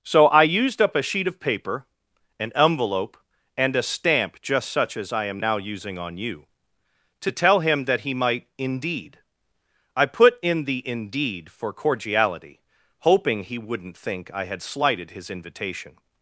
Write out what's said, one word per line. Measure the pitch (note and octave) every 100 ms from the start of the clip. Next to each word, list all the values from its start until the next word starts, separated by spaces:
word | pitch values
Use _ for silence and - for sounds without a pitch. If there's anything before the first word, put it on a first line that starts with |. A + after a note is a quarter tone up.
So | - D#3+ D3+
I | D3+
used | D#3+ F#3+ C4 -
up | G#3+
a | D3+
sheet | C3+ G3 F#3
of | -
paper, | D3 G#2 F#2+ B2 _ _ _ _ _ _
an | A2
envelope, | C3 D#3+ D#3 A2+ F#2+ G2+ - _ _ _
and | - C3
a | C3
stamp | A#2 - E3+ C#3+ F#2+ -
just | - C3+ -
such | D3+ A#2+ A2+
as | F#2+
I | A2+ G#2
am | G2
now | A2 G#2+
using | G2 G2+ G#2 F2+
on | E2+ E2+
you | A#2 D#2 D2 _ _ _ _ _ _ _
to | F#3+
tell | - F3 G3
him | D#3+ D3
that | C3 B2
he | C#3
might | B2+ B2 A#2+ _ -
indeed. | C3 C3 D#3+ D#3 D2+ _ _ _ _ _ _ _ _ -
I | C#3
put | - A#3 A#3+
in | F3 E3
the | C#3 C3 B2+
'indeed' | A#2+ G#2 C3 C#3 F#2 D#2
for | _ G#2+
cordiality, | - D3+ B2 A2 G#2+ G#2+ E2 D#2 C#2+ _ _ _ _
hoping | D#3+ F#3+ D#3 G#2+
he | F#2 A#2+
wouldn't | G#2+ A2+ F2+ -
think | - F#2 F2+
I | G2
had | F#2 F#2+
slighted | - C#3 C#3+ G#2 E2+
his | G2 E2+
invitation. | F2+ E2+ - G2 F2 - _ _ _